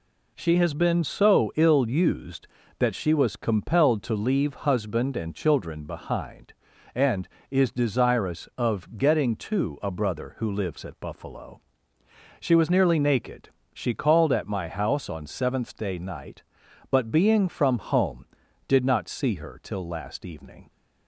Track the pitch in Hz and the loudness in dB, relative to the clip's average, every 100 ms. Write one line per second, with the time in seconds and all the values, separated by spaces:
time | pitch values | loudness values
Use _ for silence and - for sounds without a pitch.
0 | _ _ _ - - 175 175 147 175 170 | _ _ _ -4 2 2 2 2 2 2
1 | 160 - 208 180 107 - 165 147 113 139 | -2 2 4 4 2 4 4 4 4 2
2 | 180 - - - - _ _ _ 120 - | 2 0 -6 -14 -18 _ _ _ -2 0
3 | 151 156 123 - - 110 - 175 147 110 | 0 2 2 0 0 0 2 2 4 2
4 | - 107 110 139 143 - 147 127 107 113 | -2 -2 0 0 -2 -2 -2 0 0 -2
5 | 135 107 85 - 156 143 85 78 76 85 | -2 -4 -6 -2 0 0 0 -8 -8 -10
6 | - 113 71 - 113 - _ _ - 127 | -4 -6 -6 -14 -20 -20 _ _ -12 -2
7 | 135 95 92 _ _ 135 131 - 117 107 | 0 -2 -6 _ _ 0 0 0 -2 2
8 | 123 123 95 87 - - 120 101 90 104 | 2 2 -2 -6 -12 -2 -2 -2 -6 -2
9 | 139 160 127 110 - 208 101 69 101 90 | 2 2 0 -2 -2 -2 -2 -2 -6 -2
10 | 101 82 71 - 110 101 92 - 71 - | -2 -2 -10 -4 -4 -2 -4 -4 -12 -10
11 | 87 - 127 117 117 - _ _ _ _ | -10 -10 -12 -12 -16 -18 _ _ _ _
12 | _ - - - - 170 160 180 185 165 | _ -20 -20 -18 2 4 4 4 4 4
13 | 147 139 - - - _ _ - 131 110 | 2 0 -2 -16 -20 _ _ -6 -4 0
14 | 151 165 160 117 92 101 82 98 104 139 | 2 4 4 0 0 -4 -4 -4 -2 -2
15 | - 80 78 - 127 127 120 - 101 90 | -4 -8 -8 -4 -2 -2 -6 -6 -6 -4
16 | 92 78 90 - _ _ _ - - 131 | -6 -8 -10 -18 _ _ _ -20 -2 0
17 | 113 151 208 220 185 - 139 123 - 131 | 2 2 4 4 0 2 2 2 0 0
18 | 85 65 - _ _ _ - 135 127 117 | 0 -4 -20 _ _ _ 2 2 4 0
19 | 87 - 131 87 73 64 - 101 85 82 | -2 -4 -2 -2 -8 -14 -8 -6 -4 -6
20 | 71 - 92 78 67 - - _ _ _ | -8 -12 -12 -12 -14 -18 -20 _ _ _